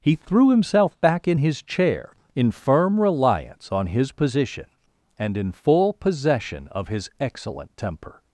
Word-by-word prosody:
He 150 +1 +3
threw 225 +11 +4
himself 205 -7 +3
back 170 +1 +2
in 175 -3 +3
his 150 -2 0
chair, 180 -3 -1 0.2
in 120 -4 +2
firm 175 - +2
reliance 130 - 0
on 95 -1 -2
his 130 +9 -1
position, 140 -3 -2 0.5
and 105 -1 -4
in 100 -2 -3
full 170 - +3
possession 145 - -2
of 100 +1 -7
his 105 -3 -6
excellent - - -8
temper. - - -10
145 Hz, 150 wpm, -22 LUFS, 110-180 Hz, 0.5 s, threw